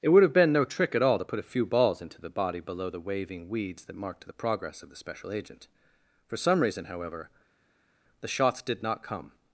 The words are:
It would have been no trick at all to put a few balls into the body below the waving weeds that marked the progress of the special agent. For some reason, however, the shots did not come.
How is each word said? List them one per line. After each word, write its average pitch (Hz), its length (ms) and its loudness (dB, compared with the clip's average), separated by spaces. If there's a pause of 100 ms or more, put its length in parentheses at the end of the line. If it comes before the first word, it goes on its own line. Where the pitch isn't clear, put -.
It 160 80 2
would 190 140 10
have 156 100 4
been 170 180 6
no 147 140 4
trick - 300 -2
at 117 80 4
all 120 160 4
to 90 60 -4
put 110 160 -6
a - 40 -8
few 123 220 -2
balls 107 360 2
into 82 200 -14
the 82 80 -12
body 87 320 -4
below 90 280 -6
the 87 120 -10
waving 92 480 -8
weeds 101 360 -6
that 90 100 -14
marked 92 300 -10
the - 80 -18
progress 104 480 -6
of 73 80 -20
the 71 60 -20
special - 360 -12
agent. - 360 -10 (600)
For 117 100 -8
some 180 240 2
reason, 95 240 -2
however, 85 440 -10 (920)
the 113 80 -10
shots 127 320 0
did 104 220 -6
not 110 200 -4
come. - 300 -10 (220)